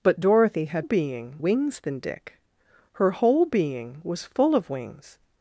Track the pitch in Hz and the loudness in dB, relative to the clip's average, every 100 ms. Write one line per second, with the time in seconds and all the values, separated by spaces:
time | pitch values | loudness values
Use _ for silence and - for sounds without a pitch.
0 | 190 170 190 220 226 165 156 160 294 208 | 2 2 4 4 4 0 -4 -6 0 0
1 | 147 123 120 151 165 240 285 - 156 135 | 0 -6 -12 -4 -2 0 -2 -6 -8 -6
2 | - - - _ _ _ _ _ _ - | -8 -10 -16 _ _ _ _ _ _ 0
3 | 190 185 233 294 339 220 151 127 117 139 | 0 2 2 4 2 0 -2 -6 -10 -12
4 | 165 175 - - 302 294 - 135 110 139 | -8 -8 -6 0 2 2 0 -8 -8 -14
5 | - _ _ _ | -20 _ _ _